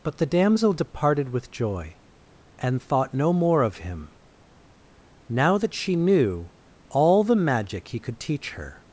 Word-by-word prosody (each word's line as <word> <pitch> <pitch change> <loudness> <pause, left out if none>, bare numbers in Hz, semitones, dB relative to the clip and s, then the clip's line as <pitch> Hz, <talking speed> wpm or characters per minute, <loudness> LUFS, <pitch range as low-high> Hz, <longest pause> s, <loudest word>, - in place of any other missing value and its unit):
But 155 -2 -6
the 165 - +1
damsel 205 +5 +3
departed 145 -4 -1
with 125 -1 -6
joy, 90 -8 -6 0.6
and 125 0 -2
thought 135 -2 -1
no 150 +6 +1
more 170 -4 +3
of 110 -6 -2
him, 80 -3 -12 1.2
now 135 +11 +3
that 220 +1 -3
she 185 -2 -2
knew 130 - +1 0.4
all 170 +9 +5
the 240 +3 +3
magic 110 - -1
he 120 - -7
could 120 -2 -11
teach 145 +4 -6
her. - - -15
140 Hz, 155 wpm, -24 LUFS, 115-175 Hz, 1.2 s, all